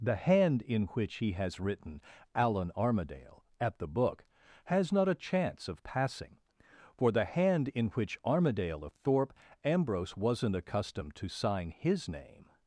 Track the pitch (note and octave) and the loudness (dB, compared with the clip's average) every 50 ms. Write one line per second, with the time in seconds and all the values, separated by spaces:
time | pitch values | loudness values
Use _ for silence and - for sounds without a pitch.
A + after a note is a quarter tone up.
0 | A2 A#2 A2 F#2 - E3+ F#3 G3 F#3+ E3+ C#3 A#2+ - - A#2 A2 G#2 F#2 - A#2+ | -2 -2 -2 0 4 4 6 6 6 4 2 0 0 0 0 0 0 0 0 -2
1 | G#2+ F#2+ - - A#2 G#2+ F2+ F2 G2 F2+ - - F#2 G2 G2+ - - D#2+ D2+ D2 | -2 -2 -2 -2 -2 -2 0 -2 -4 -4 -4 -4 -4 -4 -4 -4 -8 -14 -14 -14
2 | - - - - - _ _ A#2 A#2+ A#2 G#2+ F#2+ F2+ F2 - G2+ G#2+ B2 A#2 G2+ | -18 -20 -20 -20 -20 _ _ 0 2 2 2 0 -2 -2 -2 0 0 2 2 0
3 | E2+ D2 D2 - - - - - _ _ _ _ A#2+ A#2 - _ F2 D2+ D2+ A#2 | -2 -4 -10 -16 -16 -20 -20 -20 _ _ _ _ -4 -4 -2 _ -10 -6 -2 0
4 | B2 A2+ - - - _ _ _ _ - - - _ - F3 F#3+ F#3+ D#3 G3+ G3+ | 0 0 -2 -6 -18 _ _ _ _ -20 -20 -20 _ 0 0 0 2 2 2 2
5 | F#3+ F#3+ F3 - - - - F#3 F3 - D#2+ - - - F2 - _ - - C3 | 2 2 0 -2 -4 -2 -2 0 0 -2 -4 -8 -10 -10 -10 -10 _ -6 -2 -2
6 | C3 A#2+ - - - - - _ _ _ _ _ - - - - - - _ - | -2 -2 -4 -10 -14 -16 -16 _ _ _ _ _ -20 -20 -20 -20 -20 -20 _ 2
7 | B2+ A#2 G2+ A#2 G#2 - - E3+ F3+ F#3+ F#3 D#3+ C3+ C3+ - A#2+ A#2 G#2+ - - | 2 4 4 4 0 0 0 2 2 4 4 2 0 0 0 0 -2 0 0 -2
8 | G#2+ - - - - A2+ C#3 F3 F3+ D3+ A2+ G#2 F#2 E2+ D#2+ D2+ D2 D2 _ _ | -2 -2 -6 -4 0 0 2 4 4 2 2 0 -2 -2 -4 -6 -8 -12 _ _
9 | _ C#3 C3+ C3+ C3+ C3+ - - - - - _ - C#3+ E3 F#3 E3+ B2 G2+ F2 | _ 2 2 2 2 0 -6 -20 -20 -20 -20 _ 0 2 2 2 2 2 0 0
10 | F2+ - - F#2+ G2 A#2 B2 - C3 A2 F#2+ F2+ - - - G2+ G#2+ - - - | -2 -4 -4 -2 0 0 0 2 0 0 0 -2 -2 -2 -2 -2 -2 -2 -6 -8
11 | D2+ D2+ - - - F2+ - - - G#2 G2+ F#2+ F2 E2+ - _ - D#3+ G3+ F3 | -8 -8 -10 -10 -10 -8 -6 -2 -2 0 0 0 -4 -6 -10 _ -2 -2 -2 0
12 | - - E2 C#2+ C#2 - - - - - _ _ _ | -4 -8 -10 -10 -12 -16 -20 -20 -20 -20 _ _ _